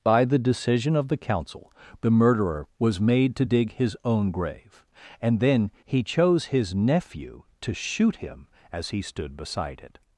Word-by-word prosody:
By 115 +2 +5
the 140 +3 +2
decision 125 +3 +1
of 145 -3 0
the 155 - 0
council, 105 - -6 0.3
the 115 - +1
murderer 105 - +3
was 115 -5 +1
made 120 +3 +3
to 135 - +1
dig 120 -3 +1
his 125 -5 -1
own 110 -5 +1
grave 90 -1 -8 0.4
and 115 -1 +2
then 125 -5 +3
he 130 -2 0
chose 170 +7 +2
his 120 -9 -1
nephew 130 - -1 0.2
to - - -5
shoot 220 -1 0
him - - -14 0.2
as 85 -1 -7
he 100 -2 -4
stood 75 -5 -10
beside 75 0 -7
it. - - -22
115 Hz, 170 wpm, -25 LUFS, 105-130 Hz, 0.4 s, By